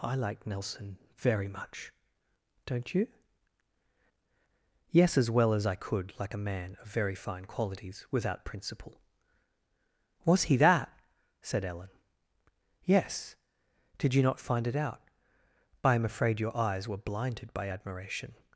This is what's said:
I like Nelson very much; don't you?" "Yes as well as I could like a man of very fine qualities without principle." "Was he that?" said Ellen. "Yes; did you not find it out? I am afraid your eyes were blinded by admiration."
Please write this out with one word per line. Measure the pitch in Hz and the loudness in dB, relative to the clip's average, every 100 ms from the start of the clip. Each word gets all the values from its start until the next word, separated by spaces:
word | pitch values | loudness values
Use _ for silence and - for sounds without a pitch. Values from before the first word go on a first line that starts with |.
I | 120 | -2
like | 131 107 104 110 | -2 -2 -4 -6
Nelson | 98 101 - 101 92 _ | -6 -6 -10 -12 -14 _
very | _ 127 107 98 | _ 0 0 -2
much; | 98 - - - _ _ _ _ _ _ _ | -8 -12 -12 -16 _ _ _ _ _ _ _
don't | - 123 123 | -6 -4 0
you?" | 180 226 _ _ _ _ _ _ _ _ _ _ _ _ _ _ _ _ _ _ | 0 0 _ _ _ _ _ _ _ _ _ _ _ _ _ _ _ _ _ _
"Yes | 165 175 - | 6 6 4
as | 117 | 4
well | 120 113 | 4 4
as | 107 | 4
I | 101 | 0
could | 92 - 104 92 - | -2 -2 -2 -4 -8
like | 98 | -8
a | 104 | -4
man | 101 95 90 92 | -4 -4 -8 -12
of | 104 | -6
very | 117 101 | -2 -2
fine | 95 - 92 | -4 -8 -8
qualities | 95 - 104 95 95 - - | -8 -4 -4 -4 -10 -14 -4
without | 127 101 92 | -2 -2 -6
principle." | - 101 - - - - _ _ _ _ _ _ _ _ _ _ _ _ | -10 -10 -10 -12 -16 -18 _ _ _ _ _ _ _ _ _ _ _ _
"Was | - 185 | 2 2
he | - 127 | 4 6
that?" | 156 170 - - _ _ _ _ | 6 6 0 -14 _ _ _ _
said | - 113 | -4 -4
Ellen. | 92 87 98 _ _ _ _ _ _ _ _ _ | -4 -8 -14 _ _ _ _ _ _ _ _ _
"Yes; | - 190 - - - - _ _ _ _ _ - | 4 4 4 -10 -12 -20 _ _ _ _ _ -2
did | 143 | 2
you | 135 | 4
not | 131 131 | 4 0
find | - 120 117 | -2 0 0
it | |
out? | 139 143 - _ _ _ _ _ _ _ _ | -2 -4 -8 _ _ _ _ _ _ _ _
I | 135 | 4
am | 117 | 4
afraid | 113 - 120 110 | 2 0 0 2
your | 110 120 | -2 0
eyes | 110 95 104 | 0 -2 -4
were | 98 | -6
blinded | - 104 127 110 107 | -6 -4 -4 -6 -8
by | 95 98 | -6 -6
admiration." | 95 101 92 95 - - 117 _ | -6 -8 -10 -8 -10 -10 -16 _